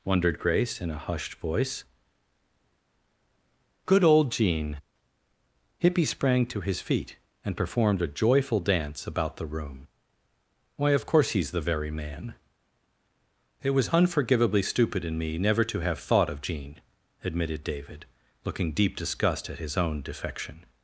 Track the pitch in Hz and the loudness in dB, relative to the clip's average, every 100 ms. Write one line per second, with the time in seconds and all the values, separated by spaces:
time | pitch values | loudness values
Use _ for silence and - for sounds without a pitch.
0 | 98 95 87 82 87 85 117 - 87 76 | 2 2 2 0 0 0 -2 -6 -6 -6
1 | - 82 - - 82 85 135 - - _ | -4 -6 -6 -8 -4 -2 -2 -6 -16 _
2 | _ _ _ _ _ _ _ _ _ _ | _ _ _ _ _ _ _ _ _ _
3 | _ _ _ _ _ _ _ _ - 190 | _ _ _ _ _ _ _ _ 2 4
4 | 170 156 143 - 101 82 76 73 _ _ | 8 6 4 2 2 2 -2 -6 _ _
5 | _ _ _ _ _ _ _ _ 175 180 | _ _ _ _ _ _ _ _ 0 2
6 | 147 - 135 127 120 104 90 90 - 120 | -2 0 2 2 2 -2 -2 -4 -2 -2
7 | 71 - _ _ 104 90 - - 107 95 | -2 -16 _ _ -6 -2 -2 2 2 2
8 | 82 71 110 139 131 107 87 90 73 73 | 0 0 2 2 2 -2 2 0 -2 -8
9 | - 80 80 - 78 78 73 67 67 _ | -6 -2 -4 -4 -6 -6 -6 -12 -18 _
10 | _ _ _ _ _ _ _ - 147 143 | _ _ _ _ _ _ _ -2 2 2
11 | - 160 135 95 78 90 78 78 78 78 | 4 4 4 0 0 -2 -2 -2 -2 -6
12 | 76 73 117 - _ _ _ _ _ _ | -8 -10 -12 -14 _ _ _ _ _ _
13 | _ _ _ _ _ _ 135 135 117 165 | _ _ _ _ _ _ 0 2 4 4
14 | 175 - 120 120 117 101 92 - 117 95 | 4 2 2 4 4 2 2 2 2 2
15 | 82 80 80 82 104 107 110 92 82 80 | -4 -2 -2 0 2 2 0 0 -2 -4
16 | - 110 78 73 - 78 69 76 _ _ | 2 2 2 -2 -6 -6 -8 -16 _ _
17 | _ _ 92 82 80 78 78 73 71 76 | _ _ -4 -2 -2 -4 -4 -6 -10 -16
18 | - _ _ _ - - 85 78 101 - | -18 _ _ _ -8 -2 -2 2 0 0
19 | 82 - 95 78 - 76 78 90 85 76 | -8 0 0 0 -8 -8 -4 0 0 -2
20 | 71 76 76 - - 78 - _ | -6 -8 -8 -8 -12 -14 -20 _